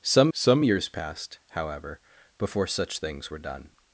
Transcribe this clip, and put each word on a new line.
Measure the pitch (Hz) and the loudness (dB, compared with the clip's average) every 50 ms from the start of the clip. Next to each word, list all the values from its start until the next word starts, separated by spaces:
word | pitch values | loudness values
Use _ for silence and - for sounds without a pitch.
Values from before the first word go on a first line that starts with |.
Some | - - - 127 143 160 | -2 4 6 6 6 6
some | - - - 123 127 147 147 | 2 2 4 4 6 6 6
years | 120 101 92 - | 4 2 2 0
passed, | - - 85 80 78 - - - - - _ _ _ | -4 -8 -8 -8 -8 -8 -12 -14 -16 -16 _ _ _
however, | - 85 80 78 76 73 - 71 76 - _ _ _ - _ _ _ | -6 -6 -6 -6 -6 -10 -10 -12 -14 -14 _ _ _ -20 _ _ _
before | _ 101 101 - 101 95 | _ -6 -4 0 -2 -2
such | - - - 90 - - - | 0 -2 -4 -4 -4 -4 -6
things | - 78 73 69 65 - | -6 -6 -8 -8 -10 -12
were | 80 78 | -12 -10
done." | 76 73 67 69 73 78 _ _ _ _ | -10 -10 -10 -10 -14 -18 _ _ _ _